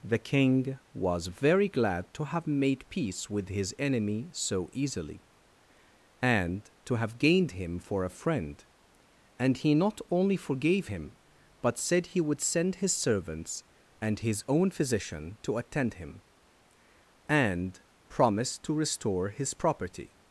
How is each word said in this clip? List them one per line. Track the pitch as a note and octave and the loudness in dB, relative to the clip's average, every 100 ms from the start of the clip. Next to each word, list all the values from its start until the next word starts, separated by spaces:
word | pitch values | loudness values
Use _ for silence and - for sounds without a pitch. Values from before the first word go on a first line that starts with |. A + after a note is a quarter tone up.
The | F#2+ A2+ | -2 -2
King | - C#3 C3 C3 C3 C3+ _ | 0 4 4 4 0 -8 _
was | A2 F#2 F2 F2+ | -2 0 0 -4
very | F2 C#3 F#3 G3+ | 0 2 4 2
glad | C3+ A2 F2 - | 2 0 0 -6
to | - | -8
have | D3 E3+ D#3+ | -4 -4 -2
made | C#3+ C3+ C3+ - | 2 2 0 -4
peace | G3+ A2+ - - | -4 -4 -4 -4
with | G#2 F#2+ | -4 -2
his | G2+ F#2+ - | -2 -4 -2
enemy | C#3 B2+ G#2 G#2+ E3 | 0 0 0 -2 -6
so | - - G2 E2+ | -6 -2 -2 -2
easily, | B2+ C#3 G2+ D2+ D#2 _ _ _ _ _ _ _ _ _ _ | -4 -4 -4 -8 -12 _ _ _ _ _ _ _ _ _ _
and | B2+ A2 F2 F#2+ - _ | 2 4 2 -2 -8 _
to | - | -4
have | A#2 A2+ A#2 | -2 -2 2
gained | D3+ F#3 E3+ | 4 4 2
him | F2+ F2 F2 | -2 -6 -6
for | - G2 | -4 -4
a | F#2 | -4
friend, | - D#3+ D3+ D2+ C#2+ - _ _ _ _ _ _ - | -2 -2 -2 -4 -10 -20 _ _ _ _ _ _ -2
and | C3 C3 | 0 2
he | D3+ | 4
not | D3+ G3 - - | 4 4 -2 -2
only | F3 G3 F#3+ | 2 2 0
forgave | - C3+ D3 G3 | -2 0 2 2
him, | C3 F#2 D2 - _ _ _ _ | 0 -8 -8 -14 _ _ _ _
but | A#2+ - | -2 0
said | - F3 F3 | 0 0 2
he | F3+ | -2
would | D3+ D3 | 0 0
send | - E3+ F3+ F#3 | 0 0 0 0
his | F#3 | -2
servants | - C#3 G#2 E2+ D#2 E2 - _ _ _ _ | 0 2 0 0 -8 -8 -12 _ _ _ _
and | A2 G#2 | -2 0
his | A2+ G#2 - | -2 -2 0
own | D3+ F#3+ | 2 2
physician | - C#3 G#2+ - D#2+ D#2+ G#2+ | 2 0 0 -2 -10 -10 -8
to | - A2+ | -4 -4
attend | - D3+ A#2+ | -4 -2 -2
him, | F#2+ D2+ G2 _ _ _ _ _ _ _ _ _ _ - | -2 -14 -14 _ _ _ _ _ _ _ _ _ _ 2
and | D3+ A2+ F2+ F#2 - _ _ _ | 4 4 2 -2 -6 _ _ _
promised | - B2 G2+ B2+ - | 4 4 4 -2 -6
to | - | -2
restore | D3+ D3+ - A#2 F#2 G2 | 0 0 -2 -2 0 -2
his | G#2+ C3+ | -4 -6
property. | - - - F2+ - - _ _ | 0 -2 0 -6 -8 -16 _ _